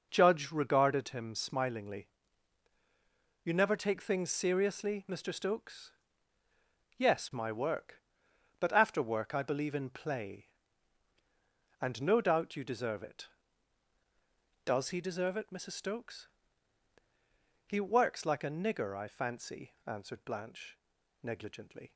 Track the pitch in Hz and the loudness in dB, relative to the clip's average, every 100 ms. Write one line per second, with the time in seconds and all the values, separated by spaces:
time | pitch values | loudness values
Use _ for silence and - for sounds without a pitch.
0 | _ - 180 160 139 156 131 139 139 139 | _ 8 8 8 0 -2 4 6 6 4
1 | 127 123 113 110 - 135 131 113 101 101 | -2 -8 -6 -6 -4 -2 -2 -2 -6 -8
2 | 104 _ _ _ _ _ _ _ _ _ | -10 _ _ _ _ _ _ _ _ _
3 | _ _ _ _ 170 170 196 208 202 196 | _ _ _ _ -2 2 4 2 0 -2
4 | - 185 175 - 180 185 202 - 202 208 | 0 0 0 0 2 2 2 0 -4 -4
5 | - 180 - - 190 214 - - - _ | -6 -8 -6 -4 -2 -4 -8 -18 -20 _
6 | _ _ _ _ _ _ _ _ _ _ | _ _ _ _ _ _ _ _ _ _
7 | 247 - - 127 113 110 143 156 - - | 4 4 -2 -4 -4 -2 -2 -2 -6 -20
8 | _ _ _ _ _ _ 175 208 220 - | _ _ _ _ _ _ 4 4 4 2
9 | 113 110 107 143 135 143 147 139 131 131 | 0 0 0 -4 -2 -2 -2 -4 -6 -8
10 | 156 131 101 95 - _ _ _ _ _ | -6 -4 -6 -12 -18 _ _ _ _ _
11 | _ _ _ _ _ _ _ _ 127 117 | _ _ _ _ _ _ _ _ -4 -2
12 | 143 233 190 160 165 147 131 110 120 104 | 2 4 6 2 2 -8 -6 -4 -2 -4
13 | 101 - - _ _ _ _ _ _ _ | -8 -14 -20 _ _ _ _ _ _ _
14 | _ _ _ _ _ _ - 131 131 175 | _ _ _ _ _ _ 0 0 0 -6
15 | 180 175 180 196 208 185 - - 190 226 | -6 -2 -2 -2 -8 -12 -12 -8 -6 -8
16 | - - - _ _ _ _ _ _ _ | -10 -20 -20 _ _ _ _ _ _ _
17 | _ _ _ _ _ _ _ 202 196 226 | _ _ _ _ _ _ _ -4 4 4
18 | 233 - 165 147 147 156 208 214 104 98 | 4 0 0 0 0 -2 -2 -2 -4 -4
19 | 104 - 123 120 - 113 135 _ - 107 | -6 -4 -4 -4 -10 -12 -14 _ -10 -8
20 | - 113 - 107 113 - - - _ _ | -8 -12 -8 -8 -8 -14 -18 -20 _ _
21 | _ _ 117 110 107 - 107 - - | _ _ -8 -6 -8 -14 -16 -16 -16